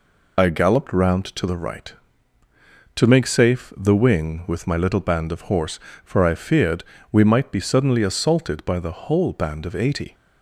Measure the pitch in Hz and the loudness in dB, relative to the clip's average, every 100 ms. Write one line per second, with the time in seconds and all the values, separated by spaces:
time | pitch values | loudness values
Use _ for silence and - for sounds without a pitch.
0 | _ _ _ - 92 78 90 127 - 92 | _ _ _ 0 2 4 2 2 0 0
1 | 92 92 101 - 92 87 67 - - - | 2 0 -4 -8 -6 -4 -8 -10 -16 -20
2 | _ _ _ _ _ _ _ _ _ - | _ _ _ _ _ _ _ _ _ 0
3 | 117 131 127 - 117 123 - - 98 101 | 4 4 4 2 2 2 -6 -4 2 4
4 | 127 92 80 82 85 85 - 85 92 104 | 4 2 -2 -8 -6 -6 -2 -2 0 -2
5 | 87 82 80 82 - 95 78 - - - | -2 -4 -4 -8 -4 -2 -2 -10 -18 -20
6 | _ 107 87 80 - 160 90 82 - - | _ 2 2 0 -2 0 0 -2 -10 -20
7 | _ 107 107 117 - 101 - 131 139 120 | _ 4 4 2 0 -6 0 0 2 0
8 | 98 - - 165 - 78 - 90 85 - | -2 -2 -2 -2 -4 -8 -4 -4 -6 -10
9 | - 160 160 - 82 76 82 82 123 143 | -4 -2 -2 -4 -6 -6 -8 -4 -2 -4
10 | - _ _ _ | -10 _ _ _